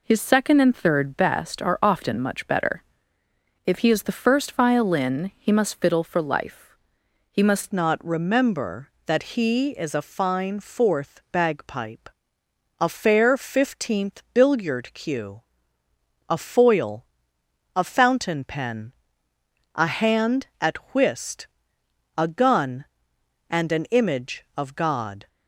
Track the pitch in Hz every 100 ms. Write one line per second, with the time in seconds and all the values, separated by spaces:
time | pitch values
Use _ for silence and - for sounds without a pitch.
0 | - 226 - 262 - 294 262 240 175 147
1 | 139 135 180 - 165 - 180 - 208 185
2 | - - 127 - - - - - _ _
3 | _ _ _ _ _ _ - 180 233 214
4 | - - - 277 - - 247 247 208 160
5 | 127 131 190 _ - 208 208 - 175 165
6 | 165 175 151 120 - - _ _ _ _
7 | _ _ _ - 202 202 - 190 165 156
8 | - 165 175 233 254 160 101 95 139 _
9 | - 156 - - 226 240 277 - 160 147
10 | - - 190 185 190 202 - - 226 151
11 | 139 _ _ 180 165 151 - 131 110 113
12 | - _ _ _ _ _ _ _ 170 -
13 | 226 214 233 262 - 262 269 - - 202
14 | 202 - _ 240 269 277 180 123 - -
15 | - 131 101 104 _ _ _ _ _ _
16 | _ _ _ 170 - - 247 202 107 107
17 | _ _ _ _ _ _ _ 180 180 -
18 | 247 254 - 151 131 147 123 110 110 _
19 | _ _ _ _ _ _ _ - 160 -
20 | 220 220 226 262 - _ 160 - _ 262
21 | 240 120 - - - _ _ _ _ _
22 | _ - 165 160 262 220 135 127 - _
23 | _ _ _ _ _ 170 165 160 160 240
24 | 208 135 127 - _ - 139 139 165 135
25 | 107 98 - _